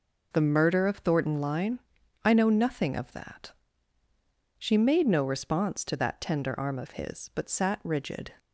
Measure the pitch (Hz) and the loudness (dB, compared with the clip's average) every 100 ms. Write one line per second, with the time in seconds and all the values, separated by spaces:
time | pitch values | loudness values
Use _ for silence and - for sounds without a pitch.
0 | _ _ _ 165 151 147 165 185 190 202 | _ _ _ 0 2 4 4 4 0 0
1 | - 165 156 151 143 151 202 247 _ _ | 0 2 2 -2 -2 -2 -2 -6 _ _
2 | _ _ 214 226 220 214 240 - 151 - | _ _ 2 4 6 4 2 0 -2 -2
3 | - - - - - _ _ _ _ _ | -8 -12 -14 -16 -20 _ _ _ _ _
4 | _ _ _ _ _ _ - 214 233 320 | _ _ _ _ _ _ 0 4 4 4
5 | 302 160 135 135 - 160 202 - - 139 | 4 2 2 -4 -2 -2 -2 -4 -6 -4
6 | 123 - - 151 139 - 139 131 123 - | -4 -4 -4 -2 -2 -4 -4 -6 -8 -8
7 | 71 - - - - - 190 208 170 151 | -10 -10 -10 -10 -6 -4 -2 -4 -4 -4
8 | - - - - _ | -4 -10 -12 -16 _